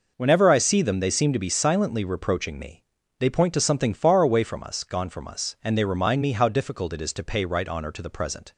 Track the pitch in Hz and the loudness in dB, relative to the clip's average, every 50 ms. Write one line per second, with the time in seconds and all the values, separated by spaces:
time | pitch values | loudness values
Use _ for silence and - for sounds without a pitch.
0 | _ _ _ - 127 131 156 180 202 185 151 123 - - 208 202 175 107 95 95 | _ _ _ -2 4 4 6 6 8 6 6 6 4 2 2 2 2 2 0 0
1 | 92 92 - - 151 147 135 110 92 90 - - - 151 165 196 208 - - 113 | 0 0 0 2 0 2 2 0 -2 -2 -4 0 0 2 2 2 0 -2 -2 -4
2 | 101 90 92 85 - - 95 87 - - 76 67 - - - _ _ _ _ _ | -2 -2 -4 -4 -2 -2 -2 -2 -2 -8 -10 -12 -14 -16 -18 _ _ _ _ _
3 | _ _ _ _ 131 131 - - 175 180 - 151 - - 147 135 - 117 95 - | _ _ _ _ -2 0 2 2 0 2 2 -2 0 0 0 0 0 -2 -2 2
4 | - 160 185 190 170 131 113 117 110 - - - - - - - - _ - 92 | 2 4 4 6 4 4 4 2 0 -2 -6 -12 -10 -10 -10 -12 -10 _ -6 -6
5 | 92 90 - - 67 - - - - - - _ - 110 110 110 104 98 92 90 | -6 -6 -8 -12 -12 -12 -10 -8 -8 -8 -8 _ -4 -2 0 0 0 0 0 0
6 | 92 104 127 139 139 143 120 104 120 117 104 135 - - - - 95 80 80 76 | 0 0 0 0 0 -2 2 2 2 2 2 -2 -4 -4 -6 -6 -6 -6 -6 -6
7 | 80 - - - 92 - - 107 95 85 87 85 95 - 82 82 76 78 - - | -8 -8 -8 -8 -8 -4 -2 -2 -2 0 -2 -4 -2 -4 -6 -6 -6 -8 -8 -8
8 | 85 82 - - 87 73 - - - - _ | -12 -12 -6 -6 -6 -6 -6 -10 -14 -20 _